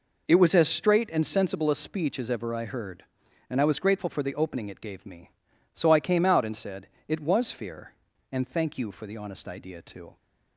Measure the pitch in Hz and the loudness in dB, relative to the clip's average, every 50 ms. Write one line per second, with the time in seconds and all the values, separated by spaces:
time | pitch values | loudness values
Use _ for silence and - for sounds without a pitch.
0 | _ _ _ _ _ - 160 185 185 165 - 180 160 - - - - 208 208 220 | _ _ _ _ _ 4 6 6 8 8 8 6 6 6 2 0 2 4 4 4
1 | 233 - 165 160 156 - - 196 190 175 - 156 156 151 147 - - - - 202 | 2 0 -2 -2 0 2 2 0 2 0 0 0 0 0 0 0 -4 -6 -4 -2
2 | 170 139 - - 120 110 123 104 117 117 117 117 117 107 - 123 107 98 87 - | -2 -2 -2 -4 -4 -4 -4 -4 -4 -6 -4 -4 -6 -6 -6 -8 -8 -8 -12 -14
3 | _ _ _ _ _ _ _ _ _ _ 123 131 143 156 143 - - 196 196 - | _ _ _ _ _ _ _ _ _ _ 0 2 2 2 2 2 2 0 0 0
4 | - 175 - 156 135 135 139 147 156 156 - 123 107 101 98 - - 107 98 92 | -2 -4 -4 -2 -4 -4 -2 -2 -4 -2 -2 -6 -6 -8 -10 -10 -10 -10 -10 -10
5 | _ 101 90 82 80 _ _ _ _ _ _ _ _ _ _ - - 160 160 156 | _ -16 -16 -16 -20 _ _ _ _ _ _ _ _ _ _ 0 4 4 4 4
6 | - - 180 170 180 190 180 143 117 110 107 - - 104 95 98 95 _ _ _ | 4 2 2 2 4 4 4 4 2 0 -6 -8 -8 -10 -10 -10 -14 _ _ _
7 | _ - 156 156 156 147 185 233 247 - - - 113 92 80 85 90 - _ _ | _ -6 -4 -4 0 0 0 0 0 -2 -6 -8 -10 -10 -10 -12 -16 -18 _ _
8 | _ _ _ _ _ _ - 131 127 - - 170 160 151 - - 120 104 98 - | _ _ _ _ _ _ -4 -4 -4 -2 -2 -2 -2 -2 -4 -6 -6 -6 -8 -10
9 | 110 98 104 110 104 101 95 - - 95 90 92 92 95 90 85 - - - - | -12 -10 -10 -10 -8 -8 -10 -8 -8 -10 -10 -10 -10 -12 -12 -12 -14 -14 -16 -14
10 | 85 85 - _ _ _ _ _ _ _ _ | -16 -16 -20 _ _ _ _ _ _ _ _